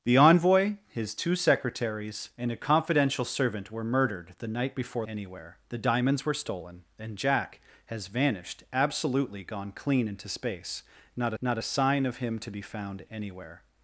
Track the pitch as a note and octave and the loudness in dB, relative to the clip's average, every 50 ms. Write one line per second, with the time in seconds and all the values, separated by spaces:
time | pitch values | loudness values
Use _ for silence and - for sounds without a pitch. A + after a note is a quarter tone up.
0 | _ A#2+ B2 C3 C#3+ D#3+ F3 F3 E3 F3+ F#3+ F#3+ G3 G#3 G#3 - _ _ _ A#2 | _ 4 6 8 10 10 8 8 8 6 6 6 4 2 -4 -6 _ _ _ -6
1 | A2 G#2 - - - E3+ F3+ F3 - D#3 C#3 - - B2 - - A#2+ A2 G#2+ G#2+ | -4 -4 -6 -4 -2 -2 -2 2 6 4 4 4 2 -6 -2 -2 -2 -2 -2 -4
2 | G#2 G#2+ G#2+ - - - _ - B2 A#2+ A#2+ - - - D3+ E3 - - E3 D3 | -8 -8 -10 -10 -14 -14 _ -4 -4 -4 -4 -4 2 4 4 4 4 4 2 4
3 | C#3 C#3 - - B2 - - - C3+ A#2+ G2+ G2+ F#2 - A2 A2+ A2+ A2+ B2 C3 | 4 2 0 -2 -4 -4 0 0 0 0 0 -4 -8 -8 -8 -6 -2 0 2 2
4 | C3+ A#2+ G#2 F2 E2+ E2 F2+ _ - A2 A2 A#2+ B2+ C3+ C3+ C3+ B2 - - B2 | 2 2 0 -6 -10 -14 -14 _ -8 -6 -4 -4 -4 -4 -2 -4 -6 -4 -4 -4
5 | A2 A2 A2 G#2 G2+ F2+ F#2 F2 D#2+ E2+ - _ _ _ - A2+ G#2 B2+ A#2 B2 | -4 -4 -6 -8 -8 -8 -12 -14 -14 -16 -18 _ _ _ -8 0 2 2 2 4
6 | A#2+ C3+ C#3+ C3+ - D3+ C#3+ - - - G2+ F2+ E2 F2 F2 F2+ - _ _ - | 4 2 2 2 0 -2 -4 -2 -4 -4 -6 -6 -6 -10 -14 -16 -20 _ _ -12
7 | A2 A2 G#2+ F#2+ - C#3 C#3 A#2+ F#2 - - - _ - - _ _ - A2+ A2 | -10 -10 -8 -2 0 2 2 2 0 -4 -10 -20 _ -20 -20 _ _ -10 -8 -8
8 | G2 F#2+ G2 B2 C#3+ C#3+ A2 F2+ F2 - - - - _ - C3 C#3 D3 - - | -8 -4 0 2 2 2 0 -2 -6 -12 -14 -14 -14 _ 0 0 0 0 0 -2
9 | - C#3+ B2 C#3 C#3 - G2+ G2 F#2 - A2 G2+ G2 G2+ F#2 - - C#3+ C#3 C3 | -2 0 0 0 0 -2 -6 -10 -8 -8 -6 -6 -6 -8 -10 -4 0 2 2 2
10 | A#2 G#2+ G2+ F#2+ - F#2+ - - - A#2+ G2 F2 - - - - - _ - - | 2 0 -4 -8 -10 -10 -10 -6 -4 -6 -6 -6 -10 -12 -12 -12 -14 _ -20 -20
11 | - _ _ A#2+ A#2+ A#2 G#2+ G#2+ - B2 A#2+ A2+ - - - - C3+ C3+ C#3 C#3+ | -20 _ _ -4 -2 -2 -2 -2 -2 0 0 0 -2 -2 0 2 4 4 4 4
12 | C3+ B2+ A#2 - B2+ A#2 A2+ A2 - A#2 G2+ G2+ F#2+ - - G#2+ G2+ G2 G2 F#2+ | 2 0 -2 -2 -4 -4 -4 -4 -6 -8 -8 -8 -8 -8 -8 -8 -6 -6 -8 -10
13 | - _ G#2+ A2 G#2 G2+ F#2 F#2 F2 D#2+ E2 E2 _ _ _ _ | -12 _ -8 -8 -8 -8 -8 -12 -14 -14 -16 -18 _ _ _ _